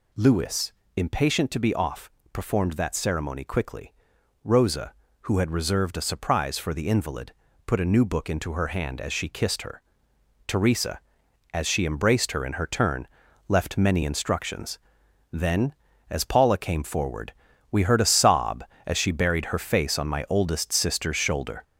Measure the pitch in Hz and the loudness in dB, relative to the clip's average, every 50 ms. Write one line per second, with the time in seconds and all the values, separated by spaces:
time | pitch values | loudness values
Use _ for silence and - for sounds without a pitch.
0 | _ _ _ - 107 135 123 90 - - - - - - _ _ _ _ _ - | _ _ _ 4 6 6 6 6 0 -2 -4 -6 -6 -6 _ _ _ _ _ -2
1 | 90 82 - - 143 151 - - 151 127 - 127 110 110 - - 92 73 - - | -2 -2 0 0 0 0 2 0 0 0 0 0 0 0 0 0 -2 -2 -4 -8
2 | - - _ _ _ _ _ - 90 - - 107 95 90 80 78 85 73 - - | -16 -20 _ _ _ _ _ -10 -6 -2 0 0 2 0 0 -2 -4 -4 -4 -2
3 | - 104 90 80 76 71 67 69 65 - - 123 - - - 53 - - _ _ | -2 -2 -2 -2 -4 -6 -8 -8 -10 -4 -2 -2 -2 -2 -10 -16 -16 -18 _ _
4 | _ _ _ _ _ _ _ _ _ 104 113 127 127 101 76 71 55 - _ _ | _ _ _ _ _ _ _ _ _ 2 4 4 4 4 0 -4 -8 -12 _ _
5 | _ _ _ _ - - 107 92 90 80 80 85 82 80 98 98 95 87 - 80 | _ _ _ _ -4 0 2 2 2 0 0 -2 0 0 2 0 0 0 -2 -6
6 | - - 82 - - - 135 101 71 69 - - - 87 80 80 76 87 110 107 | -4 -4 -6 -6 -2 0 0 0 0 -2 -6 -6 -4 -4 -4 -2 0 2 2 2
7 | 85 78 67 60 60 - _ _ _ _ _ _ _ - - 92 90 87 98 120 | 2 -2 -8 -10 -12 -14 _ _ _ _ _ _ _ -2 0 0 2 4 4 4
8 | 123 95 90 78 - - 80 78 - 87 76 87 85 - 82 95 82 67 65 62 | 4 4 0 -2 -2 -2 -6 -4 -4 -6 -4 -4 -4 -2 -2 -4 -4 -6 -6 -8
9 | - 71 - - - 78 - - 117 98 - - - - - - _ _ _ _ | -8 -6 -6 -6 -6 -6 -4 -2 -2 -2 -2 -4 -8 -14 -14 -16 _ _ _ _
10 | _ _ _ _ _ _ _ _ _ - - 98 98 120 120 - - - - - | _ _ _ _ _ _ _ _ _ -2 0 4 4 4 4 2 -2 -6 -6 -10
11 | _ _ _ _ _ _ _ _ _ _ - 85 80 - - - 90 78 78 73 | _ _ _ _ _ _ _ _ _ _ -4 -4 -2 -2 0 0 0 0 0 2
12 | 98 107 123 123 - - - 76 65 65 67 80 85 - - - 123 87 69 64 | 2 2 4 2 0 -2 -4 -4 -4 -4 -4 -6 -6 -6 0 0 0 0 0 -2
13 | 64 _ _ _ _ _ _ _ _ - 98 92 - - - - 98 98 92 87 | -8 _ _ _ _ _ _ _ _ 2 2 2 2 0 0 2 4 4 4 4
14 | 73 73 73 - - - 98 - - - - - - - - _ _ _ _ _ | 2 0 -2 -4 -2 -2 -2 -2 -4 -10 -10 -10 -10 -12 -12 _ _ _ _ _
15 | _ _ _ _ _ _ - 80 87 85 85 95 120 139 - _ _ _ _ _ | _ _ _ _ _ _ -6 -2 0 0 2 2 0 0 -2 _ _ _ _ _
16 | _ - - - - _ - 123 135 123 104 - - - 87 78 73 - - 82 | _ -8 -6 -6 -6 _ 4 4 4 4 4 0 0 -4 -4 -4 -4 -4 -4 -4
17 | 71 67 58 53 57 - - _ _ _ _ _ _ _ - 104 92 92 120 113 | -4 -4 -6 -10 -12 -14 -18 _ _ _ _ _ _ _ 0 2 4 4 4 4
18 | 107 - - - - 110 90 69 60 53 53 62 - _ _ _ _ - 82 - | 4 4 4 6 6 6 6 6 2 -2 -6 -8 -10 _ _ _ _ -4 -2 0
19 | - 98 82 73 87 87 85 82 - - - 85 - - - 98 73 69 - - | 0 -2 0 2 2 2 2 0 -2 -4 -6 -6 -2 0 0 0 2 0 -2 -2
20 | 73 76 73 73 - - 92 101 98 82 82 - - _ - - - 87 - - | -2 -2 -4 -4 -4 0 0 0 2 2 0 -4 -2 _ -2 0 0 0 -2 -2
21 | - 82 78 - - - 78 71 67 60 60 - - _ _ | -2 -2 -2 -2 -2 -2 -2 -2 -4 -6 -10 -12 -16 _ _